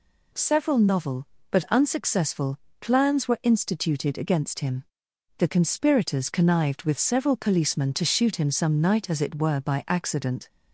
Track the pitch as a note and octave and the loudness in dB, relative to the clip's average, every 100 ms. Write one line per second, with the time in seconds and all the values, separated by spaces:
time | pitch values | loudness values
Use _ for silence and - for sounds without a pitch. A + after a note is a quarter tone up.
0 | _ _ _ - - D4+ D4+ C4 G3+ F#3+ | _ _ _ -10 0 0 2 2 4 2
1 | D3+ B2+ - - - F#3+ - A#3+ C#4+ D#4+ | -2 -6 -8 -20 -2 -2 2 2 2 -2
2 | - G3 D#3 - C3+ C#3 - _ - B3+ | -2 -2 -2 -2 -4 -4 -12 _ 0 2
3 | C#4 C#4+ - A#3 B3 A3+ - F3 F3 C#3+ | 2 0 0 0 2 0 0 -4 -2 0
4 | C#3+ - F3 E3+ C#3+ - C#3 B2+ - _ | -2 -4 -2 -2 -2 -4 -4 -6 -8 _
5 | _ _ _ - E3 F3+ E3 - D4 C#4 | _ _ _ -2 0 2 0 0 2 2
6 | - C3+ C3 - F3 E3+ D3 C#3 D#3 C#3+ | 2 -4 -2 2 2 4 0 -2 -2 -2
7 | - B3 C#4+ C4 G#3+ F3+ D3+ - C3+ C3+ | 0 0 0 0 0 0 0 0 -2 -2
8 | D3+ - A#3 - D3 C3+ D#3+ D3+ E3+ A3 | -2 2 0 2 -2 0 0 2 2 0
9 | - D3 D3+ D3 D#3 C#3+ C#3 C#3 - F3+ | 0 -2 -2 -2 -2 0 -2 -4 -2 -4
10 | - D3 C3 B2+ - _ _ | -2 -4 -4 -6 -10 _ _